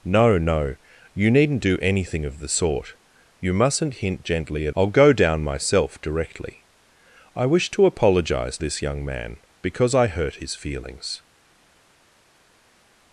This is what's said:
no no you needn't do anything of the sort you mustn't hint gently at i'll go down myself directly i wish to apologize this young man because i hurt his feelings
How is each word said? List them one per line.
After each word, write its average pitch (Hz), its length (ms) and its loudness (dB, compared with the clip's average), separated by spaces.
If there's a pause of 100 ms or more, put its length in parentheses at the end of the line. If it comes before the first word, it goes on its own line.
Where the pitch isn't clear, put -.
no 104 340 4
no 78 400 0 (360)
you 101 160 0
needn't 139 320 4
do 95 180 2
anything 90 460 -2
of 71 140 -10
the 76 100 -12
sort - 460 -4 (440)
you 92 140 -2
mustn't 135 420 0
hint 95 280 -6
gently 76 420 -4
at 73 100 -4
i'll 95 140 2
go 135 240 6
down 80 300 2
myself 73 580 -2
directly - 640 -8 (720)
i 123 120 -2
wish 175 240 2
to 196 160 4
apologize 82 720 2
this 76 240 -6
young 71 220 -4
man 60 340 -8 (240)
because 120 340 0
i 123 120 4
hurt 82 280 -4
his - 200 -12
feelings 65 680 -12 (1900)